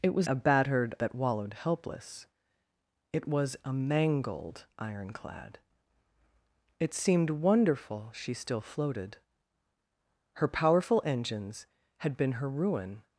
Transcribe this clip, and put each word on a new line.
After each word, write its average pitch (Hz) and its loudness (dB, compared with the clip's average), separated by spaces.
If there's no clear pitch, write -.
It 185 4
was 185 2
a 135 2
battered 135 4
that 113 -2
wallowed 113 -2
helpless, - -6
it 160 -2
was 143 0
a 131 -4
mangled 135 0
ironclad. 101 -10
It 160 0
seemed 170 4
wonderful 151 2
she - -6
still 117 -4
floated. 113 -6
Her 151 0
powerful 175 4
engines 113 -4
had 143 -2
been 131 0
her 131 -4
ruin. 135 -2